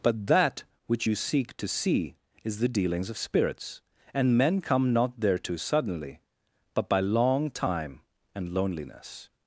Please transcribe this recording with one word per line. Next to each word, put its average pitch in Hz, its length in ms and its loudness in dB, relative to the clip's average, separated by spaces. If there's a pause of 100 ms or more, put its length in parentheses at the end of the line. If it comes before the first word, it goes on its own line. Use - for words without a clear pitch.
But 110 240 2
that 156 360 4 (240)
which 117 200 0
you 110 100 2
seek - 420 -2
to 101 120 -6
see 95 480 -2 (280)
is 107 140 -6
the 120 100 0
dealings 92 420 0
of 113 80 -10
spirits, - 600 -2 (340)
and 127 240 4
men 170 220 2
come 131 320 2
not 120 280 0
thereto 92 360 0
suddenly, 85 640 -4 (540)
but 107 140 -2
by 95 120 2
long 127 500 2
time 82 500 -4 (340)
and 87 200 -6
loneliness. 80 760 -4 (180)